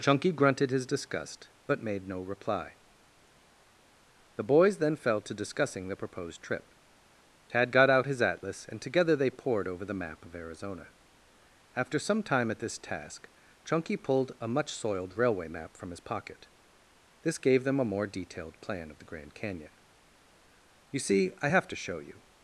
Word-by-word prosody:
Chunky 140 +6 +5
grunted 140 -3 +4
his 130 -2 0
disgust, 140 0 -5 0.2
but 145 -4 0
made 100 -3 -5
no 95 -1 -6
reply. 100 +2 -5 1.6
The - - -4
boys 180 +8 +7
then 155 0 +2
fell 110 -6 +1
to - - -8
discussing 100 -2 -3
the 100 - -5
proposed 85 -3 -10
trip. - - -7 0.7
Tad 120 +1 +3
got 135 +1 +9
out 130 -2 +7
his 135 -3 -3
atlas 95 -3 0
and 110 -1 -11
together 175 -2 +4
they 135 -3 +2
pored - - -1
over 95 +2 -7
the 105 - -5
map 85 -5 -8
of 85 +1 -17
Arizona. 85 +2 -11 0.9
After 125 +5 -1
some 205 +6 +1
time 125 - +2
at 105 - -5
this - - -5
task, - - -10 0.3
Chunky 165 +6 0
pulled 130 -8 0
a 115 - -5
much 150 +6 0
soiled 95 -2 -4
railway 115 -8 +2
map 80 +4 -12
from 90 - -11
his 85 - -13
pocket. - - -9 0.7
This 165 0 0
gave 130 -1 +5
them 135 0 +2
a 130 - +3
more 105 -1 -1
detailed 90 -4 -10
plan 85 -8 -8
of 75 - -22
the - - -19
Grand - - -14
Canyon. - - -9 1.2
"You - - -3
see, 95 -1 +3
I - - +3
have - - +5
to - - -8
show - - -6
you. - - -17
115 Hz, 175 wpm, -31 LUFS, 95-140 Hz, 1.6 s, got